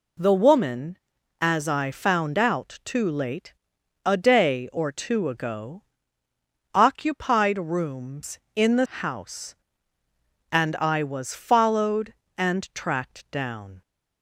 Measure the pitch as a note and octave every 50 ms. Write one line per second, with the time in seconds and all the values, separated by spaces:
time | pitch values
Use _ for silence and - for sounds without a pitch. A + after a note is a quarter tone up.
0 | _ _ _ - F3 G3+ G3 F#3+ G3+ C#4 D#4 C4+ F3+ C3 B2 A#2+ C#3 E3 F3+ _
1 | _ _ _ _ _ _ _ _ E3 E3 E3 D#3 D3 D#3+ D3 C#3+ C#3 C3+ C3 -
2 | - G3+ F#3 E3+ D#3+ D3+ D3 G3 A3+ A#3+ F3 C3 - _ - - _ - - B3
3 | A3+ F3 D3 C#3+ C3+ B2 C3 E3 _ - _ _ _ _ _ _ _ _ _ _
4 | _ F#3 G3 G3 F3 B3 B3+ A#3 F#3 D3 C3 B2+ B2+ - - E3+ D#3+ C#3+ - -
5 | - - A#3 A3 F3+ C#3+ B2 - C3 A#2+ A2 G#2+ G#2+ A#2+ D#3+ G#3 _ _ _ _
6 | _ _ _ _ _ _ _ _ _ _ _ _ _ _ - F#3+ A3 C4 - -
7 | - D4+ D4 _ - - B3 A3 G#3 G3+ G3+ G3 F3 D#3 E3+ F3 E3+ D3 C3+ C3
8 | B2+ C3 C#3 D3 - - - _ _ _ _ G#3+ A3 A3+ A#3+ B3 C4 - - -
9 | - D#3 C3 G#2 F2+ - - - - - - _ _ _ _ _ _ _ _ _
10 | _ _ _ _ _ _ _ _ _ _ - E3 E3 D#3 D#3 - D#3 D#3+ D#3 D3+
11 | D3+ C#3 C#3 C3+ C3 - - - - - B3 A#3 A3+ A3 A3 G#3+ G#3+ G#3+ G#3+ G#3+
12 | A3 - - _ _ _ _ - F#3 F3+ F3+ F#3+ F#3 - _ - - F3 D3 C3
13 | B2+ _ _ - - _ - C#3+ C3+ B2 A#2 G#2+ G2+ G2 F#2+ F#2 _ _ _ _
14 | _ _ _ _